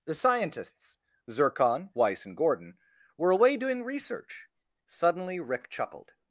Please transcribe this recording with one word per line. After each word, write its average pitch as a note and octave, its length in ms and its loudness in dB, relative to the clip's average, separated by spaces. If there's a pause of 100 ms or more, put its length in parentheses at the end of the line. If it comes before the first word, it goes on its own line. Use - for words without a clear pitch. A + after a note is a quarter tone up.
The D#3+ 100 -4
scientists, A3 800 -2 (320)
Zircon, C3 640 2
Weiss, A#2 320 2
and F#2+ 100 -12
Gordon, F#2 400 0 (420)
were F3 120 2
away A3+ 260 6
doing B3+ 280 -4
research. - 640 -8 (400)
Suddenly F3+ 520 -2
Rick B2+ 300 -6
chuckled. - 440 -8 (160)